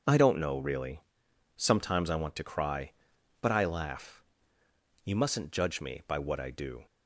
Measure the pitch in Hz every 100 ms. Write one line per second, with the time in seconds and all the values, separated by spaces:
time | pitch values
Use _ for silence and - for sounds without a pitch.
0 | - 143 135 76 73 69 71 67 65 76
1 | _ _ _ _ _ - - 107 - 90
2 | 85 80 78 - - - 76 71 67 _
3 | _ _ _ _ 117 107 92 82 78 65
4 | - - _ _ _ _ _ _ _ _
5 | - 101 143 - 78 92 90 - 69 64
6 | - 73 71 69 65 65 69 60 - _